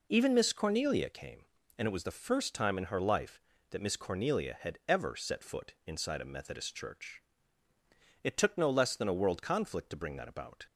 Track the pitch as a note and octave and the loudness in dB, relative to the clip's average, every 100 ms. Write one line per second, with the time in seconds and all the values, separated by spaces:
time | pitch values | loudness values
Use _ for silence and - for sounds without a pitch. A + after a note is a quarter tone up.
0 | _ G#3+ C4+ B3 A3 - G#3 G#3+ C#4+ A#2+ | _ 4 6 6 4 2 2 2 2 2
1 | B1+ - C2 A#1+ - _ _ - A2 F#2+ | 0 -6 -14 -14 -20 _ _ -2 -2 0
2 | F#2 - - B3 - - G#2+ F#2+ F#2 F#2+ | -4 -8 0 0 0 0 0 2 -2 0
3 | G2 F#2+ B1+ - _ _ _ F#2 G2+ - | 2 2 0 -14 _ _ _ -4 -4 -4
4 | - F#2 B2+ B2+ C2+ - F2 E2 - F3 | -4 -2 0 0 -2 -6 -8 -6 0 0
5 | C#2 - - - - - - - - D#2+ | 0 -6 -6 -6 -6 -10 -10 -16 -10 -6
6 | - D2 C2 C2+ - B1 - - - - | -4 -4 -6 -10 -10 -8 -8 -8 -12 -12
7 | - - _ _ _ _ _ _ _ _ | -16 -16 _ _ _ _ _ _ _ _
8 | _ _ C#3 - G3+ - D3+ C3+ B2+ - | _ _ -4 2 0 2 2 4 2 2
9 | - F2+ G2 E2+ - G3 A3 F2+ - D#2 | 0 2 2 2 0 -2 0 -6 -6 -8
10 | D#2 C#2 A#1+ - A#1 - - | -8 -8 -10 -12 -12 -16 -20